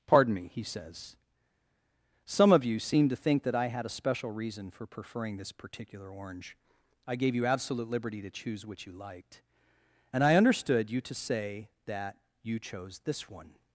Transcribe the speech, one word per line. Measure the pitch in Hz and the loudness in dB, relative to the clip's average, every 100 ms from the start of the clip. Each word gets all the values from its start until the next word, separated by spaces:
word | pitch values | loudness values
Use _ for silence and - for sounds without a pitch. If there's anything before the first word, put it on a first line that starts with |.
| - | 8
Pardon | 147 123 | 6 8
me," | 98 90 | 0 -4
he | - | -10
says," | 104 104 80 87 - _ _ _ _ _ _ _ _ _ _ _ - | -8 -10 -12 -16 -18 _ _ _ _ _ _ _ _ _ _ _ -8
some | - 202 | 6 8
of | 170 | 8
you | 123 110 | 6 -2
seem | - 151 147 | 2 4 4
to | 123 | 2
think | 156 143 | 0 0
that | 127 120 | 0 -2
I | 123 | -2
had | 120 113 | -4 -8
a | |
special | - 135 127 120 | -4 -2 -2 -4
reason | 107 113 104 95 | -6 -6 -8 -12
for | - 90 | -12 -12
preferring | - 104 120 110 98 | -12 -10 -8 -8 -8
this | 95 | -10
particular | - - - 113 101 95 | -14 -16 -14 -14 -14 -14
orange. | 98 98 90 - - _ _ _ _ - | -12 -12 -12 -16 -20 _ _ _ _ -8
I | 123 | 0
gave | 131 120 | 0 2
you | 120 | 2
absolute | 131 - 123 113 | 0 -2 -6 -2
liberty | 120 113 104 | -4 -4 -8
to | 98 | -10
choose | - 123 104 107 | -10 -8 -8 -10
which | 98 98 | -14 -14
you | |
liked, | 90 101 90 - - _ _ _ _ _ _ _ | -14 -12 -14 -18 -20 _ _ _ _ _ _ _
and | 131 | 2
I | 147 170 | 6 8
understood | 240 - - 123 110 | 6 4 2 0 2
you | 123 | -4
to | - | -6
say | - - 113 104 104 107 _ - | -12 -4 -4 -4 -10 -14 _ -10
that | 101 101 - _ _ | -8 -8 -12 _ _
you | 110 113 | -6 -6
chose | - 101 92 90 | -6 -12 -12 -10
this | - 143 - | -8 -8 -10
one. | 90 78 76 _ | -18 -20 _ _